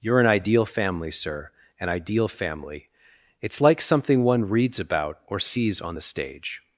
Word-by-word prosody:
"You're 120 +3 +2
an 120 - +5
ideal 110 +2 +2
family, 90 -8 -5
sir, 75 -1 -4 0.3
an 95 - -7
ideal 95 +6 -2
family. 75 -5 -10 0.5
It's - - +2
like 155 +2 +5
something 145 -5 +3
one 120 -4 +1
reads 120 +4 +2
about 75 0 -4
or - - -6
sees 110 -6 +3
on 85 0 -10
the 80 - -10
stage." 65 - -5
105 Hz, 170 wpm, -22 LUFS, 85-125 Hz, 0.5 s, an